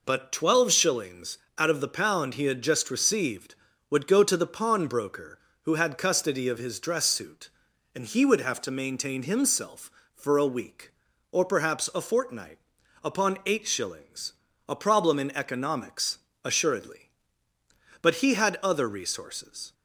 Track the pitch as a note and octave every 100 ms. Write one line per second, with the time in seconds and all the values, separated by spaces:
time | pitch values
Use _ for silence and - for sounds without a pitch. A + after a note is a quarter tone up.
0 | - C3 - - E3 B3+ A#3 - E3+ B2
1 | F#2 F2+ E2+ - _ - D#3 D3 C#3 -
2 | G#3+ F#3+ C#3 B2 C#3+ B2+ A#2+ D3+ - B2
3 | - G#3+ D3+ F#2+ - - _ _ _ D3
4 | C#3 F#3+ G3+ F3+ E3 - A3+ G#3+ D3 A#2+
5 | G2+ - E2 - _ _ - D#3 E3 C3
6 | F#3+ F3+ D#3+ C3 B2+ A2+ B2 A2 - E3
7 | - - E2+ D2+ - _ _ _ _ -
8 | A#2 A3+ C#4 F#3+ B2+ A#2+ - C3 C3+ C3
9 | C#3 C3 B2 A3+ C#4 - G2+ - - _
10 | _ _ C#3+ C#3+ D3 B2 F#2 - - _
11 | _ _ _ F3+ F3+ F#3 D#3+ D#3 - F3+
12 | - A3+ C4 A#2 E2 D#2+ _ _ _ _
13 | D#3 - G3 F#3+ F#3+ G#3+ - - G#2 D#2+
14 | - - - _ _ _ - C#3+ G3+ G#3+
15 | E3+ C#3+ C#3 C#3 C3+ B2+ C#3 C#3+ G#2 -
16 | - - _ _ B2+ - E3 A2+ - -
17 | _ _ _ _ _ _ _ _ _ -
18 | E3 E3 C4+ G#3+ G#3+ F3+ F#3+ D#3 A#2+ G2+
19 | F2 - E2+ - - - - _